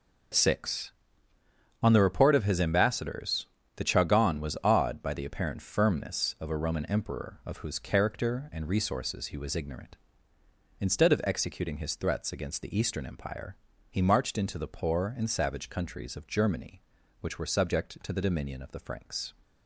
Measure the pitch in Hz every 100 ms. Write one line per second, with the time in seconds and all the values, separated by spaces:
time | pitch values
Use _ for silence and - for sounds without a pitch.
0 | _ _ _ - 95 - - - - _
1 | _ _ _ _ _ _ _ _ 117 110
2 | 95 - 139 147 104 87 82 85 113 -
3 | - - - - - _ _ - - 101
4 | 85 104 107 76 76 80 104 107 62 -
5 | 76 73 69 - 82 62 - - 107 80
6 | 71 - - - 78 78 80 80 - 107
7 | - 65 - - - - 80 - - 98
8 | 104 - 120 123 147 80 78 104 - 64
9 | - - - 73 71 85 71 65 - -
10 | _ _ _ _ _ _ _ _ 190 -
11 | 170 147 - 92 85 - 80 76 76 -
12 | 92 67 - 78 71 - - 98 117 -
13 | 65 64 - - - - _ _ _ 95
14 | 92 110 135 - 98 82 76 - 82 82
15 | 98 127 110 - 71 69 - - 85 -
16 | 60 - - 104 110 82 58 - _ _
17 | _ _ 87 - 80 - 87 82 - -
18 | - 92 95 85 69 65 69 73 - 55
19 | - - - _ _ _